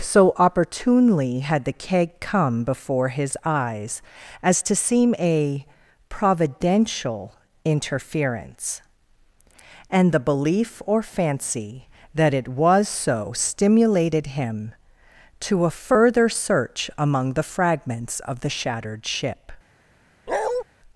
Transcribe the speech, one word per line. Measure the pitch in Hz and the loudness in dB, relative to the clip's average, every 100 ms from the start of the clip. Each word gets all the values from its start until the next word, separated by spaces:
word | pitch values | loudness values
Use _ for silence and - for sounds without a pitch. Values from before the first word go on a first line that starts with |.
So | - 208 185 - | 4 6 6 6
opportunely | 180 - 165 - 247 247 247 175 131 127 | 2 4 -2 -2 2 4 6 4 0 -2
had | 143 151 | -2 -2
the | 127 | -2
keg | - - 185 170 _ | -8 -2 0 0 _
come | - 208 143 117 | -4 0 2 0
before | 120 131 - 127 160 | -2 -4 -2 0 0
his | 127 139 - | -2 -4 -4
eyes | 165 151 120 107 104 - - - - - | -2 -2 -2 -6 -8 -10 -14 -20 -20 -2
as | 180 180 | 0 0
to | - | 0
seem | 202 - 240 240 220 | -2 2 2 2 2
a | 170 160 143 139 - _ _ _ _ | 0 2 0 -4 -10 _ _ _ _
Providential | - 196 180 156 127 175 202 220 - 127 107 98 _ _ _ | -2 0 2 0 0 0 2 0 -2 -6 -8 -12 _ _ _
interference; | 160 151 - 139 - 160 139 117 131 - - - _ _ _ _ _ _ _ _ - - - | -2 -2 -2 -6 -4 -4 -2 -4 -10 -12 -10 -10 _ _ _ _ _ _ _ _ -20 -20 -2
and | 185 180 | 2 4
the | 151 | 4
belief | 127 139 147 190 226 - | 0 0 0 0 -2 -6
or | - 220 | -2 -2
fancy | 214 - 165 139 - 123 104 127 - - - | -2 -4 -2 -2 -6 -8 -10 -16 -20 -20 -10
that | 151 156 | 0 2
it | 135 123 | 2 -4
was | 127 165 190 208 | 2 4 4 2
so | - - 113 104 | -2 -2 -2 -4
stimulated | - - - 202 220 226 190 165 156 147 | -4 -6 2 4 6 4 2 2 -2 -4
him | 135 120 110 107 - _ _ _ _ - _ | -6 -4 -6 -10 -14 _ _ _ _ -20 _
to | - 190 | -2 0
a | 170 | 0
further | - - 220 240 233 233 | -2 0 4 4 4 0
search | - - 180 120 - - - | 0 0 0 0 -8 -10 -2
among | 147 139 131 | 0 0 0
the | 131 | -2
fragments | 156 - 175 156 - 117 117 - | -4 -2 0 0 -4 -8 -8 -10
of | - 131 | -8 -6
the | 147 | -6
shattered | - 135 113 110 110 - | -4 -6 -6 -8 -10 -8
ship. | - 139 - - - _ _ _ _ _ _ - 392 440 494 - _ - | -6 -6 -8 -16 -20 _ _ _ _ _ _ -6 -4 -2 -4 -8 _ -20